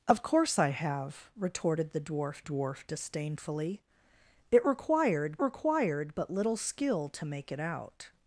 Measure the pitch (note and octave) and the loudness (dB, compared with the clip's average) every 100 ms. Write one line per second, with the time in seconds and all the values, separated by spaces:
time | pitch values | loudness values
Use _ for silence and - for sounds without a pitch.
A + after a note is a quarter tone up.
0 | - A#3 - D#4+ D#4+ - D3 C3 D#3 C#3+ | 4 4 6 2 4 2 2 2 -2 -4
1 | C3+ - - - F#3 - E3+ D#3+ D#3+ D#3 | -6 -12 -20 -6 -6 0 0 0 -2 -4
2 | D3 D3+ C#3+ C#3+ - C#3 C3+ C3+ - D#3 | -4 -4 -4 -6 -6 -2 -2 -4 -10 -10
3 | - D#3 D3+ D3+ - D3+ D#3+ G3+ _ _ | -8 -6 -6 -6 -6 -4 -4 -6 _ _
4 | _ _ _ _ _ A#3+ G#4+ C4 - D#4 | _ _ _ _ _ 6 6 0 2 4
5 | D4 D3+ D3+ D#3 C4+ - D#4 D#4 G#3 D3 | 4 2 0 0 -2 0 0 2 2 0
6 | D3+ E3+ F#3+ F#3+ G#3+ A3+ - - C#4+ F#3 | -4 -4 -2 0 0 0 -4 -2 0 0
7 | D3 - D3+ C#3+ - C#3 D#3+ D#3 - _ | -2 -6 -6 -6 -6 -4 -2 -4 -8 _
8 | - _ | -20 _